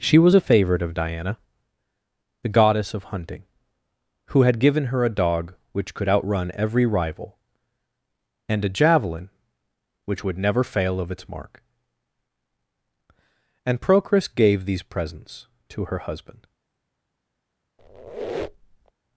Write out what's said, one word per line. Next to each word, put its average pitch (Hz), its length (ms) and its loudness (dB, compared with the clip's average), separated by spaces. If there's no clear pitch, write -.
She - 140 4
was 175 180 6
a 196 60 6
favorite 92 420 4
of 85 120 -4
Diana, 82 460 -6
the 107 140 -6
goddess 107 380 4
of - 220 -10
hunting, - 280 -10
who 131 160 4
had 120 180 2
given 143 240 2
her 127 180 -4
a 113 120 -2
dog 85 400 -2
which 98 200 -6
could 98 140 -4
outrun 95 480 -2
every 110 300 0
rival, 90 520 -4
and 107 160 -2
a 101 60 -2
javelin 98 600 0
which 101 200 -4
would 92 140 -4
never 101 260 0
fail 92 380 -2
of 87 100 -6
its - 160 -10
mark; - 360 -16
and 123 160 -2
Procris 196 480 2
gave 101 380 2
these 95 160 -4
presents - 640 -10
to - 160 -8
her 92 120 -6
husband. - 500 -12